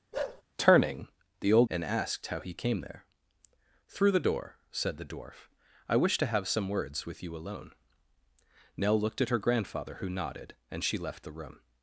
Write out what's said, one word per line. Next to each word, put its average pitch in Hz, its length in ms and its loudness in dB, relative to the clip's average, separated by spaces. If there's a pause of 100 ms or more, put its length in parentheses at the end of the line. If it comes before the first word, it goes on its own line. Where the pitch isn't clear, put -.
(560)
Turning, 85 520 6 (320)
the 101 120 4
old 120 160 6
and 85 140 -2
asked 107 440 -4
how 82 120 -4
he 92 140 -8
came 117 280 -2
there. - 240 -12 (840)
"Through 202 240 2
the 185 80 2
door," 92 380 0 (140)
said 85 260 -4
the 80 80 -8
dwarf. 67 420 -12 (400)
"I 107 80 2
wish 160 220 2
to 151 80 2
have 110 220 0
some 101 220 0
words 78 360 -2
with 85 160 -8
you 85 140 -6
alone." 82 380 -8 (1000)
Nell 104 240 2
looked 107 220 -2
at 120 80 2
her 123 80 2
grandfather, 101 580 0
who 92 140 -4
nodded, 85 460 -6 (160)
and 82 120 -6
she - 140 -2
left 82 240 -6
the 80 100 -10
room. 76 300 -12 (220)